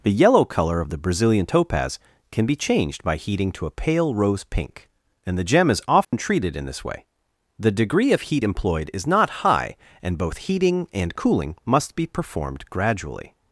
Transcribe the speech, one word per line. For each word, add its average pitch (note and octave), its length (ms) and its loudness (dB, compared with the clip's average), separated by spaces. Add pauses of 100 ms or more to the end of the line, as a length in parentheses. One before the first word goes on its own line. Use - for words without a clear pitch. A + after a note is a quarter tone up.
The G#2+ 80 4
yellow F3 340 6
color E2+ 360 0
of D2+ 120 -4
the D#2+ 60 -4
Brazilian F#2 480 2
Topaz E2+ 540 0 (320)
can A2 160 0
be C#3+ 80 0
changed C#3+ 480 -2
by D#2+ 140 -2
heating F#2+ 360 -2
to - 140 -8
a D2+ 40 -6
pale D#3+ 440 -2
rose G2+ 300 2
pink - 420 -6 (400)
and F2+ 100 -2
the F#2 60 -2
gem D3 260 4
is A2 180 0
often C#3+ 300 2
treated F#2 400 -2
in C#2+ 80 -8
this - 200 -12
way. - 200 -10 (540)
The G#2+ 140 2
degree D3 400 2
of - 100 0
heat C#3 220 -2
employed E2+ 500 -2
is F#2 120 -6
not F#3+ 360 0
high, - 340 0 (260)
and F2 160 -4
both - 300 -4
heating F3+ 460 0
and F2 220 0
cooling E2+ 400 0 (100)
must C3 300 2
be E3 100 -2
performed D#2+ 640 -6
gradually. F2+ 640 -4 (180)